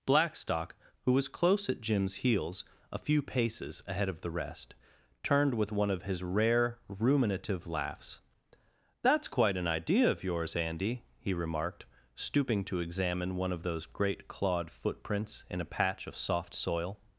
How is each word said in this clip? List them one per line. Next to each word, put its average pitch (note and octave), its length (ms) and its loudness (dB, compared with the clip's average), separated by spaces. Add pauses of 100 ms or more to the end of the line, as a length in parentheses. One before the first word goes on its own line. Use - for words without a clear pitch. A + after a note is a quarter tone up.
Blackstock, C3 680 0 (300)
who B2+ 80 4
was C3+ 140 2
close G3 420 2
at B2+ 120 -2
Jim's G2+ 340 2
heels, F#2 500 0 (260)
a - 60 -4
few D3+ 240 2
paces A2+ 680 -4
ahead F#2+ 220 0
of E2 120 -6
the F2 100 -4
rest, D#2 420 -6 (500)
turned C#3+ 300 2
with G#2+ 180 0
one G2+ 200 2
of F#2 120 -2
his F#2 200 -2
rare, A2+ 640 2
ruminative G#2 800 0
laughs. D#2 520 -6 (840)
"That's D4 240 4
quite G#2 300 4
an F2+ 100 0
idea D3+ 420 2
of G2+ 140 -2
yours, E2+ 320 -2
Andy," E2+ 480 -2 (160)
he F#2+ 160 0
remarked, E2 500 -2 (300)
stooping A2 500 0
to F#2 140 0
examine F2+ 560 0
one F#2 160 0
of E2+ 120 -4
those E2+ 240 -2
great - 440 -2
clawed F2 400 0
footprints - 800 -4
in F2+ 100 -4
a E2 120 -6
patch F#2+ 360 -2
of D#2+ 80 -12
soft - 400 -2
soil. F2 420 -2 (220)